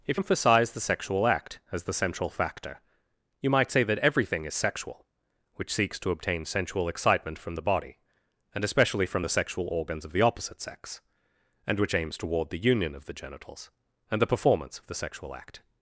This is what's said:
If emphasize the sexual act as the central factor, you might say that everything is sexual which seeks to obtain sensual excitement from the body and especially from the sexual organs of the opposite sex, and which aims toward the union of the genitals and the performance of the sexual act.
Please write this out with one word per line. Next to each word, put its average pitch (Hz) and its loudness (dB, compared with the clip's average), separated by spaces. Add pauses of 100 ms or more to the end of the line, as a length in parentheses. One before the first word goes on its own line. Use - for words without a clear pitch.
If 143 0
emphasize 117 4
the 113 -10
sexual 98 0
act - 0 (100)
as 90 -4
the 92 -6
central 90 -2
factor, - -6 (600)
you 135 2
might 135 4
say 131 4
that 107 2
everything 104 2
is 78 -6
sexual - -4 (520)
which - -6
seeks - -2
to 95 -2
obtain 85 -2
sensual 92 -2
excitement 87 0
from 85 -8
the 80 -6
body 92 0 (560)
and 101 -2
especially 104 2
from 87 -2
the 76 -2
sexual - -2
organs 80 -4
of 80 -12
the 92 4
opposite - 0
sex, - -14 (680)
and 104 0
which 101 2
aims 80 -2
toward 82 -2
the 85 -6
union 101 2
of 69 -14
the - -10
genitals - -14 (400)
and 110 2
the - 6
performance 98 2
of - -20
the 87 -10
sexual - -8
act. - -16 (180)